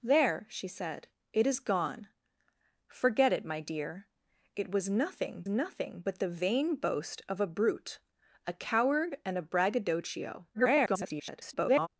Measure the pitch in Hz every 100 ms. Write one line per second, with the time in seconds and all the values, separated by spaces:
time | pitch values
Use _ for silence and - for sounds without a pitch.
0 | 233 302 247 160 214 - 180 - 170 151
1 | - _ _ 214 233 269 - 185 156 -
2 | 208 _ _ _ _ _ _ _ _ -
3 | 254 233 262 185 160 156 156 156 147 180
4 | - _ _ _ _ - 190 196 190 196
5 | 311 - - - 180 208 359 - 165 -
6 | 170 170 180 170 180 247 311 311 170 170
7 | - - - 185 196 165 220 - - -
8 | _ _ _ _ - 175 - 226 254 294
9 | 339 311 196 180 160 180 190 233 196 165
10 | 170 - - - 175 214 247 294 247 190
11 | 214 147 - - - - 170 277 165